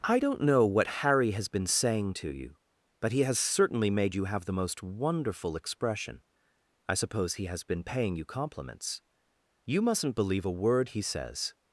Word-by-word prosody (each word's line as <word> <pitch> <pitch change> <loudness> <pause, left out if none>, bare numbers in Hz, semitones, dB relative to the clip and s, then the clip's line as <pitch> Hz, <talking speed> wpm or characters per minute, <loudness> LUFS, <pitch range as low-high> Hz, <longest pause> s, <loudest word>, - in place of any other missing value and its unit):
I 230 +2 +5
don't 275 +1 0
know 140 -5 +7
what 105 +1 +2
Harry 135 -5 +5
has 105 -1 -3
been 95 -3 -3
saying 105 -1 +3
to - - -6
you, 65 -1 -12 0.5
but 110 - 0
he 135 +3 +2
has 130 -3 +1
certainly 115 - +3
made 100 -2 +1
you 100 -1 -1
have 100 -2 -4
the 100 - -4
most 95 -2 -2
wonderful 115 - -3
expression. 110 -4 -4 0.6
I - - +1
suppose 90 -4 -1
he 95 - -6
has 90 -1 -7
been 85 -1 -4
paying 120 -6 -2
you 80 -1 -7
compliments. 130 - -6 0.6
You 165 - +1
mustn't 215 - +2
believe 95 -3 0
a 95 - -1
word 120 +8 +2
he 105 - -4
says." - - -3
105 Hz, 185 wpm, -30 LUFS, 95-130 Hz, 0.6 s, know